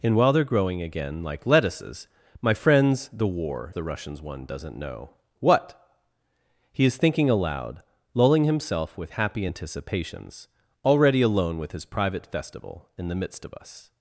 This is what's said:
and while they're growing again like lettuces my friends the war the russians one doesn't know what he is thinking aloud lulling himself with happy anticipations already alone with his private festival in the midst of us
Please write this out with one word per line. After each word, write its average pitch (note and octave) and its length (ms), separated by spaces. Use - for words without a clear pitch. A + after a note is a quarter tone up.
and A2+ 120
while B2 180
they're D#3 100
growing F#2+ 380
again D#2+ 420
like D2 220
lettuces - 600
my A2+ 120
friends C#3 600
the A2 140
war D#2+ 460
the F2 120
russians D2+ 400
one C#2 240
doesn't C#2 320
know C2+ 320
what - 400
he C3 140
is B2 100
thinking D#3 320
aloud D2+ 540
lulling C#3+ 300
himself C#3+ 520
with E2+ 140
happy G#2+ 360
anticipations - 1040
already C#3 360
alone F#2+ 380
with D#2 140
his E2 120
private G2 440
festival - 680
in F2 120
the F2 100
midst - 260
of - 100
us - 360